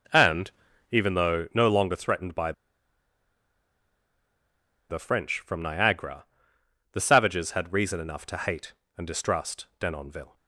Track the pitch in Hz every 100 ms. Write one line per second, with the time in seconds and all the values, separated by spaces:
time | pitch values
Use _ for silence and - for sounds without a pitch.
0 | _ 160 104 82 - _ _ _ _ 120
1 | 101 90 87 85 82 117 117 101 95 90
2 | - 101 90 85 82 80 _ _ _ _
3 | _ _ _ _ _ _ _ _ _ _
4 | _ _ _ _ _ _ _ _ _ 85
5 | - 120 76 - - 82 80 78 107 87
6 | 71 67 - _ _ _ _ _ _ -
7 | - 139 107 90 82 92 85 98 98 90
8 | 82 76 - 92 - 82 - _ _ -
9 | 85 - - 85 - - - _ 90 78
10 | 71 78 69 _